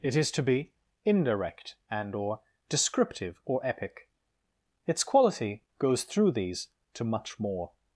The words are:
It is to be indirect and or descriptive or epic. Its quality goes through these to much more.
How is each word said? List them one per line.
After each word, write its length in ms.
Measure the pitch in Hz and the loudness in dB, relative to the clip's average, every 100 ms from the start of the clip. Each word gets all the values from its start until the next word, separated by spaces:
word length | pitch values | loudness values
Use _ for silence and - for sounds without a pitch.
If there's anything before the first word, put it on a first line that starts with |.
It 140 | 139 | 2
is 160 | 135 151 | 0 0
to 120 | - | 0
be 280 | 131 131 156 _ _ _ | 2 0 0 _ _ _
indirect 680 | 214 208 135 104 87 - - - _ | 2 4 4 2 -2 -6 -20 -20 _
and 280 | 107 104 | -6 -4
or 260 | 101 101 107 _ _ _ | -4 -4 -4 _ _ _
descriptive 720 | 147 - - 226 - 90 - | -2 0 0 -2 -2 -10 -8
or 160 | - 127 | -4 -2
epic. 460 | 131 - 98 - - _ _ _ _ _ _ _ - | -2 -6 -8 -12 -20 _ _ _ _ _ _ _ -4
Its 160 | 160 | -4
quality 600 | - 277 240 - 107 104 _ _ | 2 4 4 2 -6 -6 _ _
goes 260 | 139 123 | 0 0
through 260 | - - 208 | 0 2 2
these 380 | 120 92 90 - _ _ | 2 -4 -6 -12 _ _
to 80 | - | -6
much 360 | 113 110 - - | -4 -4 -6 -6
more. 320 | 104 92 85 _ _ | -4 -4 -8 _ _